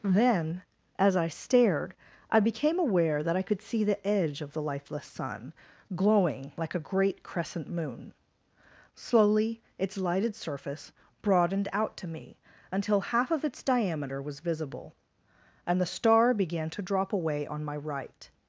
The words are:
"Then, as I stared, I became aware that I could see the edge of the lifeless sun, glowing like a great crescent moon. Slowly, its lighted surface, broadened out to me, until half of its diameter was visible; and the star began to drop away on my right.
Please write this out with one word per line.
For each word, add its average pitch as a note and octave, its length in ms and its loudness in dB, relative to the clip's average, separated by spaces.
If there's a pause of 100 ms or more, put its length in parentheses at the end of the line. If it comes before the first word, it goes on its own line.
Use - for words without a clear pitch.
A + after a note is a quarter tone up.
"Then, F#3 600 2 (340)
as F#3+ 180 4
I E3+ 120 2
stared, F#3+ 640 2 (380)
I A3+ 80 6
became C#4+ 400 0
aware E3+ 420 2
that E3 140 -2
I F#3 80 0
could - 180 -2
see A3 220 -2
the G3+ 240 -2
edge F3 340 0
of C#3+ 120 -10
the D#3 80 -4
lifeless D3 440 -6
sun, C3 480 -8 (420)
glowing F3+ 640 2
like E3 160 -4
a F3 60 -2
great F#3+ 440 -2
crescent - 480 -6
moon. C#3+ 440 -6 (840)
Slowly, A3 680 2 (160)
its F#3+ 200 -2
lighted F#3+ 380 -2
surface, - 580 -8 (280)
broadened F#3+ 520 2
out G#3+ 240 -2
to F3 100 -10
me, D#3 300 -12 (340)
until G3+ 300 0
half B3 280 0
of D#4 140 0
its - 180 -4
diameter D#3 600 0
was C#3+ 180 -8
visible; D#3 540 -4 (720)
and F3+ 160 2
the E3+ 100 0
star A3+ 420 4
began D#3+ 360 -2
to - 120 -6
drop F#3+ 300 -2
away D#3 340 0
on D3+ 200 -6
my D3+ 100 -6
right. D3 540 -8 (200)